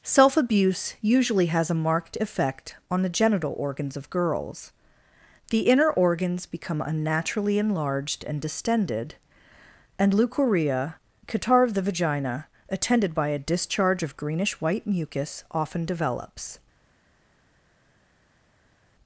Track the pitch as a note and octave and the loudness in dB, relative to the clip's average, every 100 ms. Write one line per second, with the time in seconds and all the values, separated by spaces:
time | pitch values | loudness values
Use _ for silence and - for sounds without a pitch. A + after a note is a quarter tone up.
0 | - - C4+ D#4+ A#3+ G#3 F#3+ F#3 - - | 2 6 6 4 2 4 2 0 -8 -4
1 | G#3+ B3+ B3 G3+ E3+ E3 D#3+ E3 D#3+ D#3+ | 2 2 4 2 2 2 0 0 0 -2
2 | - - G#3+ - C#3 - - - _ F#3 | -2 -6 -4 0 -2 -2 -18 -20 _ -2
3 | F#3 E3+ A3 G3 D#3 - C#3 C#3 C#3+ C#3 | -2 2 2 2 -2 -4 -6 -4 -6 -8
4 | - F3+ E3+ G#2 D2 - - _ _ _ | -6 -2 0 -2 -6 -12 -18 _ _ _
5 | _ _ _ _ - A3+ - B3+ D#4 - | _ _ _ _ -2 2 4 4 4 4
6 | F3+ E3 F3+ F3+ - F3 - D#3 D3 D#3 | 2 2 -2 -4 -6 -10 -4 -4 -2 -2
7 | D#3 D#3+ D#3+ A3 G#3 G#3 G#3+ F#3 C#3+ C#3 | 0 -2 -2 -2 0 0 0 0 -2 -2
8 | C#3+ - - D3 D3+ - - A3+ E3+ A2 | -4 -8 -6 -6 -6 -4 0 0 0 -4
9 | C3+ - _ _ _ - - - _ - | -6 -14 _ _ _ -20 -20 -20 _ 0
10 | G3 G3+ A#3+ - C4+ F#3 D3+ B2+ C#3+ - | 2 4 2 2 2 4 2 0 -4 -8
11 | _ _ - G3+ - B3 B3 G3 F#3 E3+ | _ _ -6 -6 4 4 6 2 -2 0
12 | E3 D3 C3+ B2 - _ - F#3+ - A#3+ | 0 0 -2 -6 -8 _ -8 -6 2 2
13 | F#3+ D#3+ D3 D3 C#3 F3 - - F#3 F3+ | 2 0 -2 -2 -2 -2 -2 0 2 2
14 | D3+ - D3+ D#3+ G#3 - D#3+ G#3+ - F#3 | -4 -6 -4 -2 -4 -2 -2 -2 -2 -2
15 | D#3 C#3 D3 - - E3 D#3 E3+ E3 E3+ | -2 -6 -6 -10 -6 -4 -4 -4 -4 -2
16 | D3 A#2+ - - - - _ _ _ _ | -2 -2 -8 -16 -16 -18 _ _ _ _
17 | _ _ _ _ _ _ _ _ _ _ | _ _ _ _ _ _ _ _ _ _
18 | _ _ _ _ _ _ _ _ _ _ | _ _ _ _ _ _ _ _ _ _